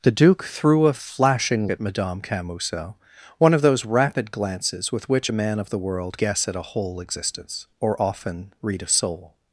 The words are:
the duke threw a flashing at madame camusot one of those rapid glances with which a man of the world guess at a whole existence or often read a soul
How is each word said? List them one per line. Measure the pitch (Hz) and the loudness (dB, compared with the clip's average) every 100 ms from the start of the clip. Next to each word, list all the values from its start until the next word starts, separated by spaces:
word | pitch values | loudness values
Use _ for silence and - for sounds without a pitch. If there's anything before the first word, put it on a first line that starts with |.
the | 131 | 4
duke | 110 160 185 | 6 6 6
threw | - - 151 156 156 | -2 0 2 4 4
a | |
flashing | 135 - - 135 127 - 113 101 | 2 -10 2 2 4 0 0 0
at | 98 | -2
madame | 107 95 95 92 | -4 -4 -4 -6
camusot | - 98 87 87 - 85 82 - _ - - _ | -6 -6 -6 -8 -8 -6 -10 -14 _ -20 -20 _
one | 160 | 4
of | 160 | 6
those | 147 131 107 | 4 4 2
rapid | 117 139 - 110 | 2 2 0 -6
glances | 110 98 92 - 92 - | -4 -4 -4 -6 -6 -6
with | 113 - | -6 0
which | 131 - | -2 0
a | |
man | 110 107 107 | -2 0 -2
of | 98 | -4
the | 104 | -4
world | 95 92 90 | -4 -4 -6
guess | - 107 101 - | -2 -2 0 -4
at | |
a | 92 | -6
whole | 85 113 95 90 | -6 -4 -4 -6
existence | 85 87 - - 82 - - _ | -8 -6 -8 -8 -14 -14 -14 _
or | 110 104 | -2 0
often | 98 95 98 87 98 _ | -2 -2 -8 -8 -12 _
read | 107 98 | -6 -4
a | 85 | -2
soul | - 98 82 - _ _ | 0 0 -6 -12 _ _